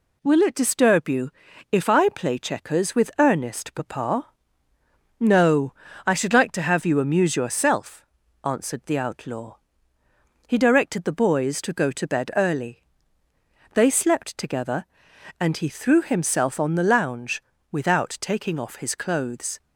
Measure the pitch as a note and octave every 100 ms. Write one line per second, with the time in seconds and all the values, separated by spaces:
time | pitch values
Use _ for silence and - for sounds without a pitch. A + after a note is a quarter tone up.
0 | _ _ C#4 D#4 G4 - B3+ - A#3+ F#3+
1 | - C3 C3 _ - - - G3+ - A#3
2 | G4+ - D3+ B2 - B2 - D#3 G3 B3
3 | A3 - D4 F3 A#2+ - - - - C#3
4 | A#2 A3 - _ _ _ _ _ _ _
5 | _ _ A3+ G3 E3+ D3+ C3+ _ - -
6 | - F#3 G3 A#3 C4 - E3 F3 F3 C#3+
7 | C#3 E3 F3+ D3 B2 - D4+ C#3 - -
8 | _ _ _ _ C#3 C3 - B2+ - D3
9 | B2+ - C3+ A2+ A#2 - _ _ _ _
10 | _ _ _ _ _ A#3+ A#3+ C4+ - F#3+
11 | F3 D#3 A3+ C#3+ C3 C#3+ - F3 C#3+ -
12 | D#3+ B2+ B2+ - F#3+ D3 A#2+ A#2+ _ _
13 | _ _ _ _ _ _ _ - C4 -
14 | E4 E4 - - C#3 C3+ B2 C3+ - _
15 | _ _ - - E3+ D#3+ D3 - - E4
16 | - G3+ - D#3 C3 - D3+ E3+ F#3 A#3+
17 | D3 A#2+ A#2+ - _ _ _ D3+ F3 F3
18 | G#2+ - - G#3+ - D#3+ A#2 - B2+ -
19 | - E3 B2+ A#2+ - - _